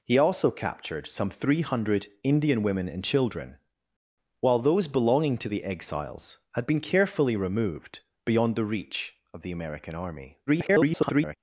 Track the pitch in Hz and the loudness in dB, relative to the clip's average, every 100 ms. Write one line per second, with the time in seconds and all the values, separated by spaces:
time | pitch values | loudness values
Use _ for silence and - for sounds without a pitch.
0 | - 123 160 185 135 - 104 - - 80 | 2 4 4 4 0 0 -6 -6 -8 -8
1 | - - 98 - 127 156 160 123 107 101 | -4 -2 -2 -2 0 0 0 -2 0 0
2 | - _ 135 147 147 117 104 95 90 82 | -2 _ 0 2 2 2 2 0 -4 -4
3 | - 139 123 85 65 67 _ _ _ _ | 0 2 0 -4 -12 -16 _ _ _ _
4 | _ _ _ _ 127 123 131 180 160 135 | _ _ _ _ 2 4 4 4 2 2
5 | 117 135 156 120 107 101 95 90 - 76 | 4 4 2 -2 -2 -4 -4 -4 -2 -2
6 | 69 - - - _ - 120 151 - 185 | -6 -4 -6 -6 _ -6 -2 -2 2 2
7 | 196 - 135 107 95 104 107 73 - - | 2 2 0 0 0 0 -2 -4 -12 -18
8 | _ _ - 113 117 113 104 107 - - | _ _ 0 2 2 0 -2 -4 -6 -8
9 | - _ _ 87 90 85 82 73 - 82 | -8 _ _ -12 -8 -6 -8 -8 -10 -8
10 | 90 76 67 _ - 156 170 190 165 160 | -8 -10 -14 _ -4 -2 2 2 2 2
11 | 147 135 151 - | 0 0 0 -6